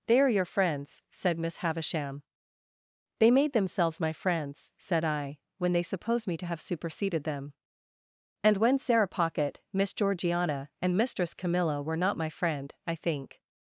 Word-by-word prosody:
"They 235 +3 +6
are 275 0 +6
your 200 -6 +3
friends," 165 -7 -1
said 175 -3 0
Miss 165 0 -3
Havisham. 155 -4 -2 1.0
"They 225 0 +8
made 275 +3 +4
themselves 185 -6 +1
my 160 -2 0
friends," 160 -4 -3
said 165 -3 0
I, 145 -2 -2 0.2
"when 180 -2 +1
they 175 0 +2
suppose 220 +6 -1
me 170 -3 -1
to 180 - -7
have 170 -2 -4
superseded 170 0 -2
them; 145 -2 -5 0.9
and 215 -1 +7
when 240 +6 +4
Sarah 230 -7 +3
Pocket, 165 -5 -1
Miss 195 0 +2
Georgiana, 175 -8 0
and 180 0 +1
Mistress 195 -7 +1
Camilla 170 -5 0
were 160 +2 -3
not 185 +4 +1
my 160 -1 -2
friend, 150 -4 -2
I 165 - -1
think." 155 -5 -4
170 Hz, 165 wpm, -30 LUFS, 155-195 Hz, 1.0 s, They